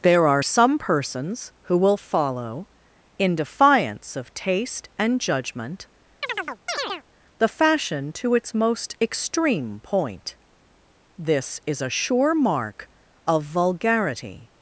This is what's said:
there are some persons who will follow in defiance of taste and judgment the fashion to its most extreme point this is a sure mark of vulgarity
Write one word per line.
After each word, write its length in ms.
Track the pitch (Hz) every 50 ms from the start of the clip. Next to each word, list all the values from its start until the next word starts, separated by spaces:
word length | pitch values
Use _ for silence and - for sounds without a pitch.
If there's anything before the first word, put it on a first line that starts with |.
| -
there 220 | 175 175 175 165
are 160 | 147 139 139
some 380 | 135 - - 240 233 262 294
persons 720 | 302 - - 170 147 135 - - 127 135 170 226 - - - _ _ _
who 140 | - 180
will 200 | 175 190 196 202
follow 720 | 202 - - - 170 147 139 127 123 120 113 113 147 202 _ _ _ _ _ _ _ _ _ _
in 180 | - 196 185 175
defiance 800 | 160 147 - - - 277 285 285 240 156 113 104 - - - -
of 180 | 139 120 - _
taste 540 | - - 190 185 190 240 - - - - - _
and 220 | - 208 226 247 247
judgment 680 | - - 156 131 123 - - 123 113 123 185 - - _ _ _ _ _ _ _ 554 508 466 359 349 - - _ _ - 659 587 523 294 392 311 _ _ _ _ _ _ _ _
the 80 | 226 214
fashion 640 | - - 320 311 311 294 - - 170 139 139 147
to 240 | 156 - - 247 240
its 180 | 233 - - -
most 400 | 220 220 226 233 - - - - _
extreme 760 | 233 220 - - - - - 330 330 302 240 160 127 110 101 107
point 560 | - - - 196 165 120 95 87 _ - - _ _ _ _ _ _ _ _ _ _ _ _ _ _ _ _
this 440 | - 165 160 156 135 127 - - - _
is 160 | - 147 -
a 80 | 135 127
sure 460 | - - - - 254 247 269 302 330
mark 560 | 320 269 214 160 131 113 107 - - - - _ _ _ _ _ _ _
of 160 | - 165 156
vulgarity 1080 | 151 147 156 180 175 185 180 170 - 226 226 226 208 156 120 - - 104 90 101 110 _ _ _